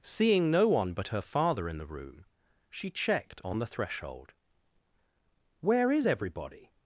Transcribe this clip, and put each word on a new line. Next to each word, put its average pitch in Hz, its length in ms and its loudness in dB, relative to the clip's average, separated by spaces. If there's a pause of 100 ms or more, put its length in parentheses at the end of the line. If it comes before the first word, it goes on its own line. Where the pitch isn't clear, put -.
Seeing 196 480 4
no 180 180 4
one 104 260 2
but 95 160 -4
her 104 120 -2
father 143 480 0
in 80 80 -6
the 76 80 -8
room, 69 400 -12 (440)
she - 200 -10
checked - 540 -2
on 92 160 -4
the 117 80 -2
threshold. 67 680 -8 (1300)
"Where 247 300 4
is 285 160 2
everybody?" 92 680 -4 (140)